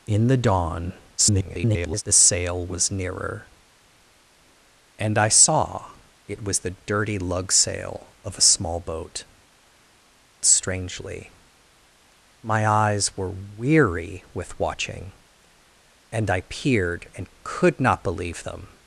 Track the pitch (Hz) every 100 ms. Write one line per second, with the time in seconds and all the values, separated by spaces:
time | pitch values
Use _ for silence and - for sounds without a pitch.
0 | - 104 117 131 120 95 85 85 92 -
1 | - - - 98 - - 113 104 87 78
2 | 104 - - 95 87 90 87 90 - 98
3 | 92 92 - 104 - - _ _ _ _
4 | _ _ _ _ _ _ _ _ _ -
5 | 107 107 107 - - 156 87 95 - -
6 | - _ - 104 101 95 92 95 - 104
7 | 107 104 90 90 95 - - 92 92 92
8 | - _ 101 - - - 82 87 87 80
9 | 85 - - _ _ _ _ _ _ _
10 | _ _ _ _ - - - 92 92 -
11 | 95 87 - - _ _ _ _ _ _
12 | _ _ _ _ 113 110 107 107 107 104
13 | - - 92 95 101 104 123 160 120 85
14 | 85 95 - - 87 - 85 - - 85
15 | 92 - _ _ _ _ _ _ _ _
16 | _ 113 104 92 - - 151 117 87 85
17 | - - 98 _ - - 180 - 127 92
18 | 101 87 87 85 - 85 90 -